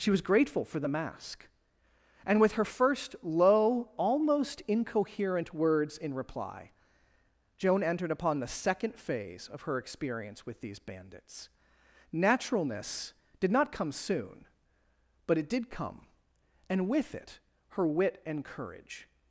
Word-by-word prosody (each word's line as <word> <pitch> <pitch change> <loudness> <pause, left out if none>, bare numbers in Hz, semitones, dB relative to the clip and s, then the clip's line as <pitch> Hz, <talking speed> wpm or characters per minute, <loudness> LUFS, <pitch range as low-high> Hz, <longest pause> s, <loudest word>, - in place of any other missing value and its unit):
She 215 - +2
was 195 -3 +4
grateful 210 +11 +3
for 155 - -5
the 145 - -2
mask. 155 +2 -6 0.8
And 205 +3 +5
with 215 -1 +7
her 215 -1 +2
first 260 +5 +1
low, 215 +8 +5
almost 290 0 +2
incoherent, 210 -5 -1
words 155 -1 +2
in 155 -3 -7
reply 130 -3 -9 0.8
Joan 190 +1 +3
entered 170 +1 -1
upon 155 -2 0
the 120 - -5
second 190 - -2
phase 100 - -7
of 145 - -14
her 145 -5 -2
experience 120 -4 -7
with 120 -2 -13
these 105 -4 -11
bandits. 95 +2 -15 0.6
Naturalness 200 +10 +1 0.3
did 190 0 +2
not 285 +4 +4
come - - -4
soon, - - -4 0.8
but 165 - +4
it 155 -1 -2
did 245 0 -2
come, - - -9 0.6
and 185 0 0
with 285 0 0
it - - -13 0.4
her 190 -3 +2
wit 185 +4 +1
and 155 -3 -5
courage. - - -12
185 Hz, 135 wpm, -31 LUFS, 150-220 Hz, 0.8 s, with